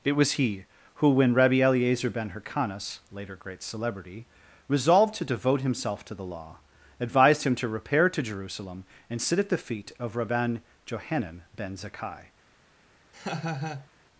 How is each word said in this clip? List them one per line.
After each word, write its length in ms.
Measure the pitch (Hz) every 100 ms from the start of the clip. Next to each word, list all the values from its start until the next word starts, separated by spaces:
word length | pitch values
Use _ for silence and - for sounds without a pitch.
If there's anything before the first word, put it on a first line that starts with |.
It 100 | 143
was 200 | 143 143
he 320 | - 127 95 - _ -
who, 140 | - 147
when 240 | 131 127
Rabbi 280 | 120 131 131
Eliezer 480 | 131 131 123 123 123
ben 200 | 113 107
Hyrcanus, 720 | 95 - 147 117 101 - - _
later 240 | 101 101
great 280 | 95 98 92
celebrity, 640 | - 110 117 98 90 98 - _ - - -
resolved 480 | 139 127 180 214
to 100 | -
devote 360 | 143 117 143 151
himself 440 | 131 120 113 101
to 100 | -
the 80 | 98
law, 340 | 92 85 80 - _ _ - _
advised 440 | 120 135 135 151
him 120 | 139
to 120 | 123 117
repair 420 | 110 - 147 180
to 120 | 170
Jerusalem 640 | 113 98 95 - 95 90 - - _
and 120 | 117
sit 180 | - 175
at 120 | 202
the 80 | 160
feet 340 | - 110 - -
of 160 | 120
Rabban 460 | 113 107 120 120 113 _ _ -
Johanan 560 | 110 - 156 90 85 - -
ben 200 | 98 95
Zakkai. 540 | 98 - 104 78 - _ _ _ _ _ _ _ _ - 185 160 160 143 156 139 - _ _